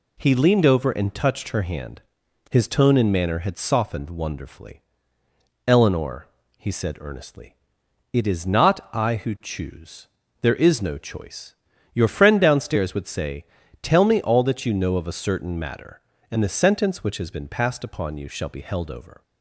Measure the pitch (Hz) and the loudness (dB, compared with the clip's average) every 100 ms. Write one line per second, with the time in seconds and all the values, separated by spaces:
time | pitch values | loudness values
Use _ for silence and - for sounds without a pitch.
0 | _ _ 143 127 156 208 156 131 135 - | _ _ 0 4 4 6 4 4 0 -2
1 | 101 - 139 - - 110 87 78 58 57 | -4 0 -2 -2 -6 -4 -4 -6 -10 -16
2 | _ _ _ _ _ 127 - - 139 139 | _ _ _ _ _ 2 2 4 6 6
3 | 110 95 87 82 90 87 - 131 104 76 | 4 2 0 -2 -4 -8 -2 -2 -2 -8
4 | 73 85 78 71 67 - 53 - _ _ | -8 -6 -6 -6 -12 -16 -20 -20 _ _
5 | _ _ _ _ _ _ - 123 110 87 | _ _ _ _ _ _ 4 6 6 2
6 | 71 64 - _ _ _ 107 - 87 78 | -4 -10 -18 _ _ _ -8 -6 -6 -8
7 | 73 65 - - - _ _ _ _ _ | -10 -12 -14 -20 -20 _ _ _ _ _
8 | _ 120 104 85 90 104 170 196 - 110 | _ -2 -2 -2 0 4 4 2 -8 -4
9 | 110 113 120 101 - - 78 - 82 - | -2 -2 -6 -8 -10 -10 -10 -12 -20 -20
10 | - _ _ _ 120 - 165 135 92 71 | -20 _ _ _ 0 4 4 4 -2 -6
11 | - - - - - _ _ _ _ 120 | -10 -14 -14 -18 -20 _ _ _ _ 0
12 | 113 - 202 214 175 143 - 127 92 104 | 0 6 6 6 4 4 0 -2 0 -4
13 | - - 73 71 _ _ _ _ - 165 | -6 -6 -6 -8 _ _ _ _ 2 4
14 | 208 226 - 120 123 131 123 98 92 92 | 4 2 4 2 2 -2 -2 0 0 0
15 | 85 - - 95 90 85 76 - - - | -4 -6 -4 -4 -4 -6 -8 -10 -16 -20
16 | _ _ _ 113 101 - 185 208 196 180 | _ _ _ -2 -2 2 2 2 -2 -2
17 | 104 - 82 76 71 - 120 - 113 - | -6 -6 -8 -8 -10 -4 -4 -4 -12 -8
18 | 78 76 69 - 73 65 - 92 76 62 | -8 -8 -10 -8 -8 -8 -6 -6 -6 -10
19 | - - _ _ | -16 -20 _ _